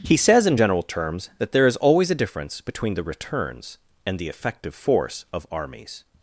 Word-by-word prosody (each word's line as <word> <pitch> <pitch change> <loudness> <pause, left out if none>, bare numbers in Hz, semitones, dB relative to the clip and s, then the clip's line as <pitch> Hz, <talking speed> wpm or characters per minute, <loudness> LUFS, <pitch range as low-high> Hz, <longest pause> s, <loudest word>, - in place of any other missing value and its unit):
He 160 - +5
says, 215 +5 +7
in 150 -8 +4
general 100 -7 +3
terms, 85 +3 -6
that - - -3
there 135 -1 +6
is 125 - +3
always 170 +6 +5
a 185 - +2
difference 80 - -5
between 105 -3 -5
the 85 - -4
returns 70 -6 -7 0.3
and 95 -1 -2
the 85 -3 -7
effective - - -7
force - - -1
of - - -7
armies. - - -10
105 Hz, 195 wpm, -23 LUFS, -, 0.3 s, says